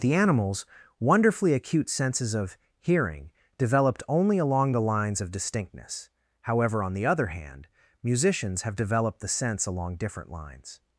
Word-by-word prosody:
The 130 +5 +3
animals 120 - +2 0.3
wonderfully 190 - +5
acute 145 +3 0
senses 130 -4 -1
of 100 -4 -4 0.2
Hearing 90 - 0 0.3
developed 135 +1 +3
only 185 +8 +3
along 135 -4 +2
the 120 - +2
lines 105 -2 0
of 100 -4 -6
distinctness, 100 +1 -7 0.3
however 115 -2 +1
on 95 -1 -4
the 100 - -3
other 165 -7 +2
hand 75 -4 -12 0.3
musicians 120 - +1
have 110 -3 -6
developed 115 0 -1
the 105 - -9
sense 115 -3 0
along 90 -2 -6
different 105 -3 -8
lines. 75 -6 -15
115 Hz, 150 wpm, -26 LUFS, 95-135 Hz, 0.3 s, wonderfully